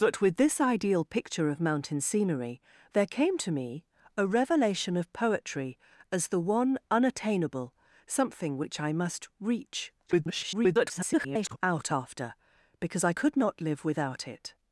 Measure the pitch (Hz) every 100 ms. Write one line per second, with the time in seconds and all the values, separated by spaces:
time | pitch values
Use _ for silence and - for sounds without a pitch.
0 | 208 - 196 170 294 - 254 226 202 185
1 | 160 - - - 151 147 165 151 139 147
2 | - 214 196 143 120 120 _ - _ 208
3 | 202 - 320 359 - 147 123 135 _ _
4 | - - 196 226 262 330 220 185 - 175
5 | 170 - 226 202 - 143 131 - _ -
6 | - 190 - 185 170 220 254 262 _ 220
7 | 254 - 214 202 151 131 123 _ _ _
8 | - - 254 - 160 135 156 - 151 160
9 | 175 - - _ 202 233 - - - _
10 | _ 175 160 - - 202 214 175 160 -
11 | - 330 269 247 202 - 185 165 - 147
12 | 127 - 120 - _ _ _ _ 170 180
13 | 175 170 294 277 214 - 160 147 156 151
14 | 139 123 - 107 - _ _